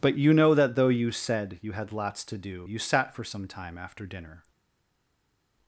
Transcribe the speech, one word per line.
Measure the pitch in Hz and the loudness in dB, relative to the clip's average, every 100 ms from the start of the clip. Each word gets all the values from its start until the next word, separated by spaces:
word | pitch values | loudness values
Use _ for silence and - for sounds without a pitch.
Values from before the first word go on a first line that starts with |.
But | 139 147 | 2 4
you | 143 | 6
know | 156 156 | 8 8
that | 151 139 | 6 4
though | 117 131 | 4 4
you | 120 117 | 4 0
said | - - 113 101 90 | -4 -2 -2 -4 -10
you | 107 | -8
had | 101 107 | -8 -6
lots | 107 104 - | -6 -6 -8
to | - 107 | -12 -10
do | 98 90 90 | -10 -10 -10
you | 110 | -8
sat | - 139 127 | 0 0 0
for | - | -8
some | 117 101 95 | -10 -10 -10
time | - 90 87 | -10 -12 -12
after | 92 - | -14 -14
dinner. | 98 95 80 85 _ _ _ _ _ _ _ _ _ _ _ _ | -12 -12 -14 -20 _ _ _ _ _ _ _ _ _ _ _ _